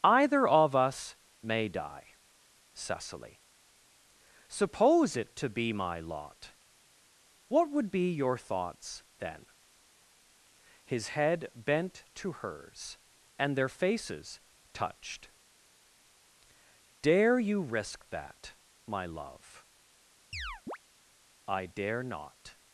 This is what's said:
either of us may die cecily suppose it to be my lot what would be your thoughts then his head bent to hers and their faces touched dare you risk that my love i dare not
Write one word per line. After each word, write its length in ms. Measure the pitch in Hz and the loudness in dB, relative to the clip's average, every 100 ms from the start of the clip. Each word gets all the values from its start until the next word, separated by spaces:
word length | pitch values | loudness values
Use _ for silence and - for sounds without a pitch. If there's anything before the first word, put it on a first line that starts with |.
either 440 | 180 240 285 285 254 | 8 8 6 4 6
of 280 | 156 156 | 8 8
us 400 | 131 131 - - - _ _ | 6 2 0 -14 -16 _ _
may 260 | 110 113 107 | -2 0 0
die 380 | 87 76 71 - - _ _ _ _ _ | -4 -8 -12 -18 -20 _ _ _ _ _
cecily 680 | - - 85 - 76 57 - _ _ _ _ _ _ _ _ _ - - | -14 -8 -8 -8 -14 -16 -20 _ _ _ _ _ _ _ _ _ -20 -16
suppose 680 | - 202 - 233 339 254 | -4 -4 4 6 8 4
it 200 | 127 - | 0 -6
to 140 | - 135 | -6 -4
be 220 | 107 117 | -2 -2
my 280 | 107 90 85 | 0 -2 -4
lot 540 | 82 78 73 - - - _ _ _ _ _ _ _ _ _ | -6 -8 -10 -16 -20 -20 _ _ _ _ _ _ _ _ _
what 220 | 285 330 | 2 4
would 220 | 294 208 | 0 -2
be 200 | 190 180 | 0 0
your 260 | 160 131 123 | 0 0 0
thoughts 680 | - 95 87 - - - _ _ | -2 -4 -4 -8 -14 -16 _ _
then 260 | 87 78 - _ _ _ _ _ _ _ _ _ _ _ - - | -10 -10 -20 _ _ _ _ _ _ _ _ _ _ _ -20 -20
his 240 | - 127 107 | -6 -4 -4
head 400 | 151 147 170 135 | 0 2 0 -6
bent 520 | 120 113 151 185 - - | -8 0 0 0 -10 -20
to 160 | - 196 | -10 -10
hers 680 | 147 104 76 - - - - _ _ _ - | -6 -10 -10 -16 -16 -16 -18 _ _ _ -4
and 200 | 139 135 | 0 0
their 120 | 131 | -2
faces 720 | - 185 226 - 78 - - _ _ _ | 0 0 0 -4 -10 -12 -18 _ _ _
touched 560 | - 104 - - - - _ _ _ _ _ _ _ _ _ _ _ _ _ _ _ _ _ | -6 -6 -6 -14 -14 -18 _ _ _ _ _ _ _ _ _ _ _ _ _ _ _ _ _
dare 380 | 147 180 226 254 | 4 6 6 4
you 220 | 208 208 | 2 -2
risk 480 | 143 113 104 - - | 0 -4 -4 -12 -10
that 460 | 82 69 - - - _ _ - | -10 -10 -18 -20 -20 _ _ -8
my 180 | 101 | -6
love 600 | 90 80 69 67 - - _ _ _ _ _ _ _ - 1077 960 - - _ _ _ _ _ _ - | -6 -10 -12 -16 -20 -20 _ _ _ _ _ _ _ -12 -10 -10 -12 -14 _ _ _ _ _ _ -6
i 180 | 95 | -4
dare 380 | 92 104 101 117 | -4 -4 -4 -4
not 520 | 127 87 73 _ - - _ | -6 -10 -12 _ -20 -20 _